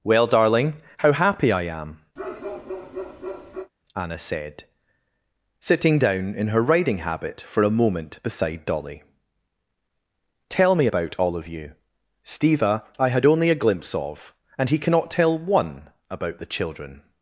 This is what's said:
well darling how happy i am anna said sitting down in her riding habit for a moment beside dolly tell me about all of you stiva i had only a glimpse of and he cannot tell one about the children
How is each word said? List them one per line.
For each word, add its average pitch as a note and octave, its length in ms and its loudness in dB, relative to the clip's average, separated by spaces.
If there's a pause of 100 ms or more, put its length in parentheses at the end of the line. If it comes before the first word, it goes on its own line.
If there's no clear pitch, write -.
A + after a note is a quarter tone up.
well A2+ 240 4
darling A2+ 480 4 (220)
how D3 160 4
happy E3 380 2
i F#2 120 0
am D#2 380 -8 (1900)
anna E2+ 240 -8
said D2+ 460 -8 (920)
sitting D#3 400 2
down G2 360 0
in G#2 140 -2
her A2+ 120 4
riding C#3 380 2
habit E2 420 -6
for - 220 -2
a G#2 80 4
moment G#2 520 0
beside E2 420 -2
dolly D2 380 -6 (1500)
tell F#3 260 2
me D3 120 2
about F2+ 340 0
all F2+ 180 0
of E2 120 -8
you D#2 260 -12 (500)
stiva C#3+ 600 2 (160)
i C3 100 2
had B2 160 2
only D#3+ 240 4
a E3 60 2
glimpse G2+ 400 0
of D2+ 380 -10 (240)
and C3 120 -2
he D3+ 80 2
cannot E3 320 0
tell E3 280 2
one G2 520 -2 (200)
about F2 280 -6
the E2 80 -12
children D2+ 560 -8 (200)